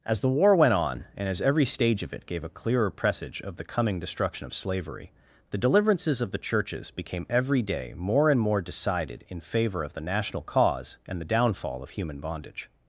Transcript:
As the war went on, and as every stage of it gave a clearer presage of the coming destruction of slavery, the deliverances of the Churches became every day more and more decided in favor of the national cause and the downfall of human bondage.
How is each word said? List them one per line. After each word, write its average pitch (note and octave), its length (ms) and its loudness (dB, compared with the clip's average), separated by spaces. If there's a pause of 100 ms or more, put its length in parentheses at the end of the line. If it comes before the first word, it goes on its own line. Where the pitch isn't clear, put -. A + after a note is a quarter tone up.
As A2+ 180 0
the C3 80 2
war F3 260 6
went D3 180 6
on, C#2 320 0 (100)
and G2 140 -2
as F#2 120 0
every C#3 240 4
stage A#2 360 2
of D2 100 -6
it - 140 -10
gave E2+ 180 -4
a D#2 60 -8
clearer A2+ 400 0
presage F2 520 -2
of F#2 160 -10
the - 60 -10
coming G#2+ 360 0
destruction F2+ 480 -4
of - 60 -10
slavery, F#2 580 -4 (400)
the G#2 80 -2
deliverances D#3 640 4
of G2+ 100 -2
the - 80 -4
Churches - 500 -2
became F2 400 -6
every B2+ 320 2
day C#2+ 340 -4
more A2+ 360 2
and C3 80 4
more G#2 220 2
decided E2+ 680 -2
in F2 140 -8
favor G#2+ 420 -2
of D2 100 -6
the D#2 80 -8
national F#2 400 -2
cause C#2+ 560 0 (100)
and F2+ 140 -6
the E2 40 -6
downfall F#2+ 580 0
of C#2 80 -12
human D#2 280 -6
bondage. D#2 520 -8 (200)